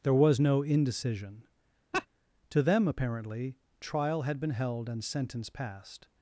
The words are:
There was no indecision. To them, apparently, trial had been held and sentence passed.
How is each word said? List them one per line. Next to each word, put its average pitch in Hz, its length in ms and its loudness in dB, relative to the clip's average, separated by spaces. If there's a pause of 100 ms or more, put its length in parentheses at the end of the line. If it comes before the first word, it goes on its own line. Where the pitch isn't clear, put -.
There 135 120 2
was 139 240 6
no 139 240 4
indecision. 120 800 0 (1080)
To 151 100 2
them, 185 280 4
apparently, 117 680 -4 (220)
trial 151 440 -2
had 143 160 -4
been 156 120 -2
held 120 380 -4
and 113 140 -6
sentence 120 480 -6
passed. - 580 -12 (160)